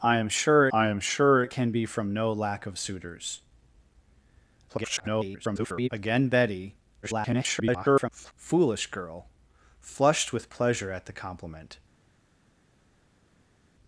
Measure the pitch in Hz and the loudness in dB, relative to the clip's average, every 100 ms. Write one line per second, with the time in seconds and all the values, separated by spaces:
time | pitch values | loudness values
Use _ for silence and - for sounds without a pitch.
0 | 117 117 107 - - 151 135 110 110 101 | 4 2 2 0 4 6 6 4 2 0
1 | - - 143 135 123 - 120 113 113 - | -4 2 4 4 2 -2 0 0 -2 -4
2 | 101 104 113 107 104 101 107 90 - 95 | -4 -2 -2 -2 -4 -4 -8 -10 -8 -10
3 | 87 82 - - _ _ _ _ _ _ | -12 -12 -12 -14 _ _ _ _ _ _
4 | _ _ _ _ _ _ _ 107 107 - | _ _ _ _ _ _ _ -10 -6 -6
5 | 107 110 101 101 117 101 107 95 127 110 | -2 -2 -4 -6 -6 -4 -4 -2 -2 -2
6 | 104 120 135 123 120 95 95 _ _ _ | 0 2 4 2 2 -2 -10 _ _ _
7 | 104 110 107 120 - - 110 123 139 139 | -6 -4 0 0 0 -2 0 0 4 4
8 | 127 - - _ - 165 147 104 - 104 | 2 -8 -20 _ 0 2 2 0 -6 -8
9 | 85 85 - _ _ _ _ _ - - | -10 -14 -18 _ _ _ _ _ -20 4
10 | 139 156 - 117 - - 120 120 98 92 | 4 4 -2 -6 -8 0 0 0 -4 -8
11 | - - 95 90 87 78 76 - _ _ | -12 -12 -12 -12 -14 -16 -18 -20 _ _
12 | _ _ _ _ _ _ _ _ _ _ | _ _ _ _ _ _ _ _ _ _
13 | _ _ _ _ _ _ _ _ | _ _ _ _ _ _ _ _